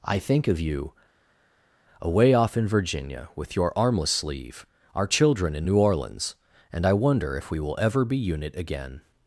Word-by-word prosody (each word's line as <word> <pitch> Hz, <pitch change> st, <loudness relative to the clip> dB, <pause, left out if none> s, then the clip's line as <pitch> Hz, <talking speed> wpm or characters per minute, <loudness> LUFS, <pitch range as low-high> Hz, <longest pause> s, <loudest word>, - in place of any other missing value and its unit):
I 100 Hz, 0 st, -1 dB
think 140 Hz, +8 st, +1 dB
of 85 Hz, -, +2 dB
you, 75 Hz, -3 st, -5 dB, 1.1 s
away 110 Hz, +10 st, +5 dB
off 115 Hz, -2 st, +3 dB
in 115 Hz, -2 st, +1 dB
Virginia, 80 Hz, -, -3 dB
with -, -, -9 dB
your 90 Hz, +3 st, 0 dB
armless 120 Hz, -2 st, +2 dB
sleeve, 70 Hz, -3 st, -3 dB, 0.3 s
our 95 Hz, +2 st, -1 dB
children 100 Hz, -, +3 dB
in 80 Hz, +4 st, -5 dB
New 100 Hz, +2 st, +3 dB
Orleans, 105 Hz, -2 st, +1 dB, 0.4 s
and 85 Hz, +3 st, -3 dB
I 95 Hz, -, +5 dB
wonder 135 Hz, +4 st, +1 dB
if -, -, -9 dB
we 80 Hz, -, -4 dB
will 75 Hz, 0 st, -5 dB
ever 130 Hz, +4 st, +2 dB
be 135 Hz, +3 st, -2 dB
unit 80 Hz, -, -5 dB
again. 70 Hz, -7 st, -9 dB
95 Hz, 175 wpm, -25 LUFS, 75-115 Hz, 1.1 s, away